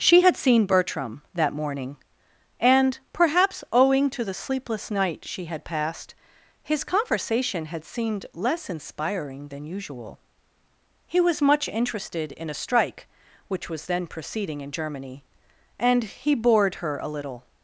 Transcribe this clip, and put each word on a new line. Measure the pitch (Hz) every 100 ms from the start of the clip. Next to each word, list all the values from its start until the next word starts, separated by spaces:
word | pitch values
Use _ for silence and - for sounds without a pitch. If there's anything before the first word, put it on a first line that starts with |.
She | - 349
had | 359 -
seen | 269 233
Bertram | 190 185 180 165 123 143 _
that | 170 151
morning; | 143 151 139 131 147 _ _ _ _ _ _
and, | 247 262 262 254 _
perhaps | - 330 330 381 - -
owing | 240 269 269 277
to | -
the | 202
sleepless | 190 - 262 - 214 -
night | 202 190 -
she | - - 165
had | 156
passed, | - 156 156 165 - - _ _ _ _
his | - 302
conversation | - 381 480 208 - 233 247 180
had | 156 165
seemed | - - 226 208 -
less | 160 220 311 -
inspiring | 165 - - 156 196 147 135 143
than | 143
usual. | 147 190 196 127 110 69 _ _ _ _ _ _ _ _
He | _ 359
was | 349 320
much | 277 294 -
interested | 214 240 208 - 170 156
in | 139 160
a | 147
strike | - 247 151 - - _ _ _ _
which | 185 -
was | 156 -
then | 180 175
proceeding | - - 220 185 147
in | 143
Germany, | 143 156 143 135 135 _ _ _ _ _ -
and | 247 247
he | 214 - 302
bored | 262 233 220 196
her | - 160 143
a | 147
little. | 151 139 123 _ _